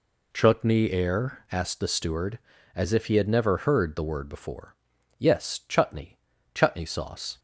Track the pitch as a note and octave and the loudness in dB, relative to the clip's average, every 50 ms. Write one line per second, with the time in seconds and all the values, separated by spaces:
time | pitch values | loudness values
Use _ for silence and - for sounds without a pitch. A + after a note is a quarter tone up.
0 | _ _ _ _ _ _ _ - - A2 A2+ - - A2+ A2+ A2+ A2 F#2 F#2 F2+ | _ _ _ _ _ _ _ 4 6 6 6 6 2 2 4 4 2 2 0 0
1 | F2+ F2 F2+ G#2 B2 C3 - - _ _ - F2+ F2+ - - _ G2 - - - | 0 0 0 -2 -2 -4 -8 -14 _ _ -4 -4 -4 -4 -4 _ -4 -4 -4 -4
2 | - E2+ D#2+ D#2+ F2+ G2+ A#2 - _ _ _ _ _ _ _ F2 F2+ F2 A2 A2 | -2 -2 -2 -2 -4 -6 -8 -10 _ _ _ _ _ _ _ -4 -2 2 0 0
3 | - - G#2+ G#2 G2 G#2 A2 A#2+ A2+ G#2+ F#2 E2 - D3 D3 B2 F2+ D#2+ D2+ E2+ | 2 4 2 2 4 4 0 2 2 2 0 0 2 2 2 2 0 0 -2 -6
4 | D#2 D#2 D#2 C#2+ C#2 C#2+ - - - D#2+ B1+ - - - _ _ _ _ _ _ | -4 -4 -4 -6 -8 -10 -12 -12 -10 -12 -12 -12 -14 -20 _ _ _ _ _ _
5 | _ _ _ _ A#2+ D#3+ B2 - - - - - _ _ - - - - - - | _ _ _ _ 2 2 2 2 -2 -10 -12 -12 _ _ 2 2 2 2 -2 -14
6 | D#2+ - _ _ _ _ _ _ _ _ _ - - - - - D#2+ - - - | -14 -14 _ _ _ _ _ _ _ _ _ 2 2 2 2 -6 -8 -6 -6 -8
7 | C2+ B1+ - - - - - _ | -8 -8 -12 -12 -14 -14 -12 _